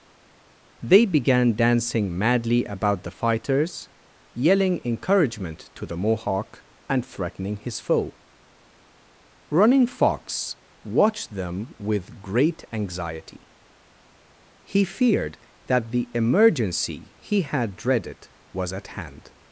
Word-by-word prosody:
They 200 +6 +7
began 125 - +3
dancing 115 -5 +1
madly 120 +2 +2
about 100 -1 -2
the 85 - -8
fighters, 135 - -1 0.4
yelling 185 +6 +2
encouragement 115 - -1
to - - -9
the 85 - -7
Mohawk, 105 +1 -2 0.2
and - - 0
threatening 100 +2 -6
his 115 +3 -6
foe. - - -1 1.4
Running 235 - +6
Fox 250 - -1 0.3
watched 210 - +1
them 95 +4 -6
with 100 -2 -4
great 125 - 0
anxiety. 90 -7 -7 1.1
He 200 +1 +1
feared 195 - 0 0.3
that 120 -3 0
the 120 0 -1
emergency 120 - +2
he 205 -2 0
had 125 - -3
dreaded 120 -1 -2 0.2
was 90 -1 -4
at 95 +1 -8
hand. - - -12
115 Hz, 105 wpm, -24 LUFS, 100-155 Hz, 1.4 s, They